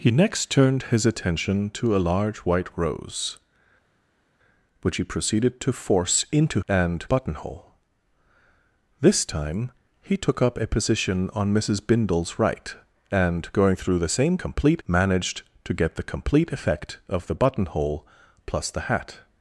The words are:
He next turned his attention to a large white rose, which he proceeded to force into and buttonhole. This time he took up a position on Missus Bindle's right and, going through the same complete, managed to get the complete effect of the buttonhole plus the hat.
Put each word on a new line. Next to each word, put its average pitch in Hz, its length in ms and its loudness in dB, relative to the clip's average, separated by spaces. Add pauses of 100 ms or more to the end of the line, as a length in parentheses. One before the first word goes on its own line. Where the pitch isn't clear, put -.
He - 80 4
next 143 400 2
turned 135 400 2
his 113 160 2
attention 101 720 0
to 113 180 0
a 98 60 2
large 95 380 0
white 90 360 -2
rose, - 640 -6 (1400)
which - 160 -2
he 92 60 -2
proceeded - 580 -2
to 131 100 -2
force - 580 0
into 151 300 2 (100)
and 87 360 0
buttonhole. - 680 -4 (1300)
This - 260 4
time 85 460 -6 (300)
he 196 160 -2
took - 240 -2
up 123 180 2
a 113 80 -2
position 98 640 0
on 101 240 0
Missus 104 260 2
Bindle's 92 580 0
right - 380 -2 (380)
and, 87 400 0
going 98 240 4
through 90 220 0
the 82 100 0
same 165 320 0
complete, 147 420 0
managed 92 580 0 (200)
to - 100 -6
get 85 220 0
the - 160 -8
complete 147 400 0
effect - 560 -4
of - 220 -6
the 82 60 -2
buttonhole 78 680 -2 (420)
plus - 220 -4
the - 220 -6
hat. - 300 -4 (200)